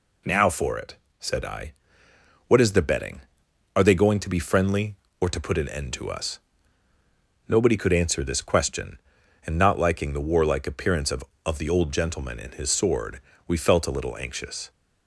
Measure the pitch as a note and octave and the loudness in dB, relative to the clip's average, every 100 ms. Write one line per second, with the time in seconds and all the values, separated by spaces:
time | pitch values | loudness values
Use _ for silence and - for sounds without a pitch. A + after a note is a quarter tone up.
0 | _ _ F2 F#2+ G2+ - C2 A1 - - | _ _ -2 2 2 2 -4 -4 -10 -20
1 | _ _ - B1+ G1+ G#1+ G#1 _ _ _ | _ _ -6 -6 -6 -10 -12 _ _ _
2 | _ _ _ _ _ A#2+ A2+ G2 D2 B1+ | _ _ _ _ _ 6 6 4 2 -2
3 | G1+ G1+ - _ _ _ _ G2 G2 F2+ | -4 -14 -20 _ _ _ _ 4 6 6
4 | G#2 G#2 G2 F#2 - G2 F#2+ G2+ G#2 G#2 | 4 2 0 -4 2 2 2 0 -2 -8
5 | _ _ F2 - - D#2 C2+ C#2+ C2 - | _ _ -2 -2 -4 -4 -2 -6 -8 -8
6 | G1+ G1+ - - _ _ _ _ _ _ | -8 -8 -10 -12 _ _ _ _ _ _
7 | _ _ _ _ - A2+ A#2+ G#2+ A#2+ F2 | _ _ _ _ 0 2 4 2 2 2
8 | E2+ - C2+ C2+ - F2 - - G1+ G#1 | 2 -2 -4 -6 0 0 0 -8 -10 -16
9 | _ _ _ _ - E2 G2 D#2 F2 E2+ | _ _ _ _ -6 2 2 4 0 0
10 | D2+ C#2+ D2 E2 D#2 C#2 C#2+ C2+ G2+ F2 | -4 -4 0 2 2 0 -4 -4 -2 0
11 | C#2+ C2 - _ - D2+ - F2+ D#2 C#2+ | -2 -6 -10 _ -6 -4 0 0 0 -2
12 | E2 D2 B1+ A#1 A1 - C2 - G2 C2 | -4 -6 -10 -10 -12 -8 -4 0 0 0
13 | G#1 - _ _ - E2+ - F2 - C2+ | -4 -14 _ _ -4 0 4 4 2 -4
14 | B1 A1+ C2 - - - - _ _ _ | -6 -8 -10 -10 -10 -12 -14 _ _ _